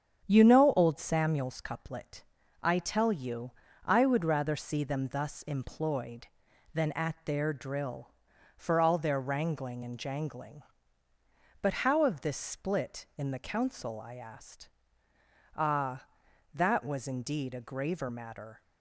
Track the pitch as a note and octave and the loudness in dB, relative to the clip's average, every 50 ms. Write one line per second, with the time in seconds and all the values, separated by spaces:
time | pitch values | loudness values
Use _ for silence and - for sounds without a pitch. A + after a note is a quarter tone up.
0 | _ _ _ _ - - F#3+ G#3+ A3 A3+ A#3+ C4 C#4 D4 - F#3 F3 E3 D3 - | _ _ _ _ -2 6 8 10 12 12 10 10 8 8 6 6 4 4 4 0
1 | - - D#3+ D#3+ D#3+ D#3+ D#3+ C#3+ C3 B2+ - - _ - A#2+ - _ - C3 - | -4 -2 0 0 2 2 0 0 -2 -4 -8 -10 _ -10 -10 -10 _ -12 -12 -12
2 | - _ - - - _ _ _ _ _ _ _ - E3 F3 F3+ F3 - - G#3+ | -12 _ -20 -20 -20 _ _ _ _ _ _ _ 0 0 0 0 -2 -2 0 2
3 | A3 A3+ G#3 D3 B2+ B2 A#2 A#2 A#2+ B2+ - - _ _ - _ - - F#3+ A#3 | 2 2 0 -2 -4 -6 -6 -6 -8 -10 -14 -20 _ _ -20 _ -2 2 4 4
4 | C4 C4+ B3+ A3 E3 D#3+ D#3 D3 D3 D3+ D3+ - - - - D3 C#3+ B2+ C#3+ C3+ | 6 6 4 2 2 2 2 2 2 0 -2 -4 -4 -4 -2 -2 -2 -2 -2 -2
5 | C3+ B2+ - C#3 D3 D3 - - - - C#3+ C3+ A#2+ - - - D#3 D#3 D3+ B2+ | -2 -2 -2 -4 -4 -4 -8 -12 -8 -6 -6 -4 -6 -8 -8 -4 -4 -2 -2 -2
6 | B2 B2+ A#2+ A#2+ - - _ _ _ _ _ _ _ - - D#3 D#3+ D3+ D3 - | -4 -8 -12 -16 -18 -20 _ _ _ _ _ _ _ -8 -4 -2 -2 -2 -2 -2
7 | E3 E3 D#3 _ _ - D3 D3 D3 D#3 D3+ C3 - C3+ C#3 C#3+ C#3+ C3 B2 C3 | -4 -4 -6 _ _ -4 -2 -2 -2 -2 -4 -6 -6 -6 -4 -4 -4 -4 -8 -10
8 | B2+ _ _ _ _ _ _ _ - - _ _ - - E3 E3 E3 D#3+ F3 E3+ | -14 _ _ _ _ _ _ _ -20 -20 _ _ -2 0 2 4 4 4 2 2
9 | D3+ D#3 C#3 C3+ B2+ C3 C#3 C#3+ D#3+ E3+ D#3 - C3+ B2 B2 B2 A#2+ A#2+ B2 A2+ | 0 0 0 0 -2 -2 -2 -2 -2 -2 -2 -4 -6 -6 -6 -8 -8 -8 -8 -8
10 | - C#3 C3+ D3 D#3 D3 - B2 B2+ G#2+ C#3+ D3 - _ _ _ _ _ _ _ | -6 -6 -4 -4 -4 -6 -6 -10 -16 -16 -18 -20 -20 _ _ _ _ _ _ _
11 | _ _ _ _ _ _ _ _ _ _ _ - - G3 - - - - C#4+ D#4 | _ _ _ _ _ _ _ _ _ _ _ -2 -2 -2 -2 2 0 2 4 4
12 | D#4 C4 F3 C#3 - D3+ C#3 - - - - - - F#3 G3+ F3+ B2 - - - | 4 2 2 0 -4 -4 -4 -4 -10 -12 -14 -8 -4 -2 0 0 -2 -4 -8 -18
13 | - _ _ - C#3+ C#3 C3+ B2+ - - - G#3+ B3+ C4 - - - A#2+ A2+ G#2+ | -18 _ _ -6 -4 -4 -4 -6 -8 -6 -4 -2 -2 -2 -4 -8 -10 -8 -8 -8
14 | A2 A#2 B2 B2 A#2 A2+ A2+ - - - - _ - - _ _ _ _ _ _ | -12 -12 -14 -14 -14 -14 -16 -18 -20 -20 -20 _ -20 -20 _ _ _ _ _ _
15 | _ _ _ _ _ _ _ _ _ _ - - D#3 D3+ D3 D3 C#3 C3 B2+ C3 | _ _ _ _ _ _ _ _ _ _ -6 -2 -2 0 0 0 -2 -2 -6 -8
16 | - _ _ _ _ _ _ _ _ _ - C#3+ F3 G3 A#3+ - - D3 C#3+ C3+ | -14 _ _ _ _ _ _ _ _ _ -4 0 0 2 2 0 -2 -4 -6 -6
17 | - C#3 C3 B2+ A#2+ - D3 D3+ C3+ B2+ A#2+ B2+ A#2 - C3 C3 C#3 D#3 F3+ E3 | -6 -6 -6 -6 -4 -4 -4 -4 -4 -6 -8 -10 -12 -8 -6 -4 -4 -4 -4 -4
18 | C#3 B2+ A#2+ A#2+ A#2 A2+ A2+ - G#2+ A2 A2 - _ _ _ _ | -6 -6 -6 -8 -12 -12 -12 -14 -14 -16 -18 -20 _ _ _ _